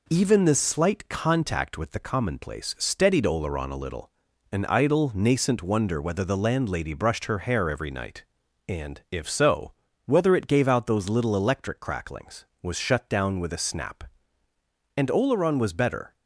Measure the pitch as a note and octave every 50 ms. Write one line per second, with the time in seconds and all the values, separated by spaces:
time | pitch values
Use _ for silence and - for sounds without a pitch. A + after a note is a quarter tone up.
0 | _ _ E3 E3+ G#3 F#3 G#3+ G3+ F#3+ D#3+ C#3+ - - - - D3+ D#3+ F#3+ - -
1 | - _ - - - D#3+ E3 E3 D#3 - C3 C#2 C2+ - - - D#2+ - - -
2 | - - - C3 B2 F2 C#2 B1+ - - G#1+ G#1+ - - - _ - - - -
3 | F#3+ G3+ F#3+ D#3 G#2 F2+ D#2 E2 D2+ D2 C#2+ C2+ C2 C2+ C2+ C2+ C2+ C2 B1+ A#1+
4 | - _ _ _ _ _ _ _ _ _ - G2 G2+ - G2 A#2 C#3+ C#3+ C#3+ D#3
5 | D3+ C3+ G#2 F#2 G2+ A#2 C3 B2 - - B2 G#2 F2 F2 G#2 A2 A2+ F#2+ E2+ D2
6 | D2+ F2 E2 F2+ G2 E2+ G2 F#2+ G2+ A2+ B2 C3+ C3 G2+ F#2 E2+ D#2+ D#2 D2+ C#2+
7 | G2+ A#2 A2 - - - A2 F#2+ - B2 B2 A2+ F2+ D#2 D2 C#2+ D#2 C#2+ C2 B1+
8 | A#1+ G#1 - - - _ _ _ _ _ _ _ _ - G2 E2 D2 C#2+ D2 -
9 | _ _ - E2+ D#2 - - - D3 D3 F2 C#2+ - - _ _ _ _ _ _
10 | _ - C3 F3 F3 F#3+ F#3 F3 - - C#3+ C#3+ C#3 C3+ B2+ B2 A2 - A2 G#2+
11 | F2+ F#2+ A2 A#2+ A#2 A#2 G#2 G2 G2 A#2+ C#3 - - G2+ - _ - - D2 B1+
12 | - - - - - - - - - _ _ _ - F2 E2+ - - - C3 A#2
13 | _ _ A2 G2+ G2 G2 G2 F#2 F2 D#2+ E2+ E2 - - - E2 B1 - - _
14 | - - _ _ _ _ _ _ _ _ _ _ _ _ _ _ _ _ _ -
15 | C#3 C3 A#2 F#3+ C4 C#4 B3 G3+ E3+ D#3+ D3+ C3+ A#2 G2+ E2 - B2 A#2 - -
16 | - - _ _ _